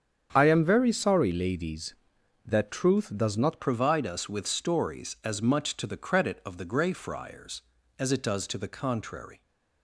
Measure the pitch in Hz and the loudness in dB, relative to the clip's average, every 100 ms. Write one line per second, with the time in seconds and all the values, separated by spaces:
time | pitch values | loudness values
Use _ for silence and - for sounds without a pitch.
0 | _ _ _ 139 151 160 160 220 254 214 | _ _ _ 6 6 6 6 4 4 2
1 | 208 190 107 87 90 90 80 80 - - | 2 4 4 2 0 -2 -4 -6 -10 -16
2 | _ _ _ _ - 107 104 - 175 202 | _ _ _ _ 0 0 0 0 4 4
3 | - 104 110 104 117 - - 117 135 160 | 0 -2 0 2 0 0 -2 2 2 2
4 | 107 87 - 101 90 - - 170 92 65 | -2 -6 -6 -6 -4 -4 0 0 -2 -6
5 | - - 113 101 113 147 147 - 110 98 | -12 -8 -6 0 2 2 0 -8 -8 -8
6 | - 185 143 90 - 90 87 123 175 - | 0 0 0 -4 -12 -10 -4 -2 -2 -4
7 | - 69 - - - - _ _ _ - | -8 -10 -10 -16 -14 -16 _ _ _ -6
8 | 131 131 120 98 - 101 98 - 135 117 | -2 0 0 -2 -4 -8 -8 -6 -4 -4
9 | - - - - _ _ _ _ | -6 -12 -14 -20 _ _ _ _